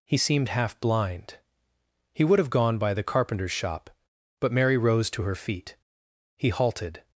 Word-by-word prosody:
He 145 - +1
seemed 140 -2 +2
half 120 -3 -2
blind. 110 -7 -2 0.8
He - - +1
would 195 +6 +6
have 175 -8 +1
gone 115 -2 +2
by 105 -1 0
the 105 +1 -3
carpenter's 110 -7 -1
shop, - - -4 0.5
but 135 - 0
Mary 130 +1 +4
rose 115 -2 +3
to 110 - -4
her 100 -2 -3
feet. 90 0 -8 0.6
He - - +1
halted. - - -2
115 Hz, 165 wpm, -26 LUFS, 105-130 Hz, 0.8 s, would